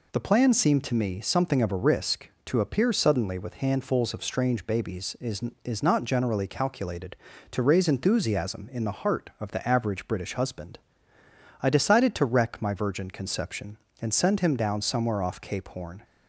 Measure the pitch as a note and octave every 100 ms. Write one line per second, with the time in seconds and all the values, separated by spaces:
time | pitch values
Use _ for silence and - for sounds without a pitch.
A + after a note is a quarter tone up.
0 | _ A#2 - A3 C4 A#3 D3+ C#3+ - A#2
1 | G2+ F#2 - F3+ F3+ C3+ A2 F#2+ B2 C#3+
2 | - - - _ - A#2+ G#2 - A#3+ -
3 | D#3 C3+ G2+ F#2 F#2+ - C3+ C3+ - B2+
4 | A#2 - - - B2+ A#2 - A2+ A2 F2+
5 | - - B2 G#2+ A#2 _ - A2 D3+ A3
6 | A#2+ B2+ A#2+ G#2+ G2 - C3 - F2+ F2
7 | F2+ - - - - - B2+ F3 F3 C3+
8 | F#3 A#3 B2 G2+ F2+ - G#2 C3 G#2+ G2+
9 | G#3 E3 - _ G#2+ - A#2+ B2+ A2 G2
10 | - G2+ F2 - C3 - E2 G#2+ _ _
11 | _ _ - _ - - C3+ C#3+ - A3
12 | B3+ - C3 B2 A2+ - G#2+ G2+ G#2 F#2+
13 | F#2 - F#2+ - - - G2+ G#2 _ _
14 | A2+ - F#3 G#3 F3 B2+ G#2+ G#2 - A#2+
15 | A#2 G#2 F#2 - - G2 - F2+ E2+ F#2+
16 | - _